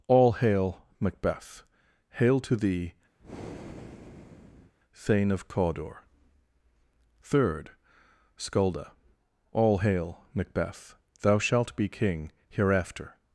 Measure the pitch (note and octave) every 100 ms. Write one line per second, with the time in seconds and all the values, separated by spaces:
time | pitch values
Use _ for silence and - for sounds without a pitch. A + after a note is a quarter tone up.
0 | - B2+ B2 A2+ A#2 G2 F#2+ - _ _
1 | G2 - F#2 D#2+ - - _ _ _ _
2 | _ - B2 C3+ - A#2 G2+ F2+ F2 _
3 | _ _ - - - - - - - -
4 | - - - - - - - _ _ -
5 | - G#2 G2+ F#2+ - - F2 D#2+ D2+ -
6 | _ _ _ _ _ _ _ _ _ _
7 | _ _ - C#3+ A2+ D#2 D#2 _ _ _
8 | _ _ _ _ - G#2 F#2+ D#2+ - _
9 | _ _ _ _ _ - A2+ G2 G#2 F#2
10 | E2+ - _ - F2+ F#2+ E2+ - - -
11 | _ _ G#2 G#2 - B2 A#2+ - G2+ -
12 | G#2+ E2 D#2 _ _ - G2 F#2+ E2+ -
13 | D2+ _ _